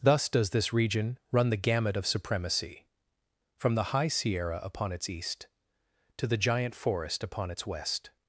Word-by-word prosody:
Thus 140 Hz, +1 st, +6 dB
does 115 Hz, -7 st, +3 dB
this 110 Hz, +3 st, +1 dB
region 115 Hz, +2 st, +1 dB
run 120 Hz, -1 st, +5 dB
the 110 Hz, -3 st, 0 dB
gamut 115 Hz, -2 st, +2 dB
of 95 Hz, -2 st, -2 dB
supremacy 95 Hz, -4 st, -1 dB, 0.7 s
from 120 Hz, -2 st, +1 dB
the 110 Hz, -, -1 dB
High 140 Hz, +4 st, +3 dB
Sierra 90 Hz, -, 0 dB
upon 100 Hz, +1 st, -5 dB
its 90 Hz, 0 st, -4 dB
east, 90 Hz, -3 st, -5 dB, 0.7 s
to -, -, -1 dB
the 115 Hz, -, +1 dB
Giant 120 Hz, +2 st, +2 dB
Forest -, -, -2 dB
upon 95 Hz, -3 st, -5 dB
its 85 Hz, -, -6 dB
west. -, -, -3 dB
110 Hz, 165 wpm, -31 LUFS, 95-120 Hz, 0.7 s, Thus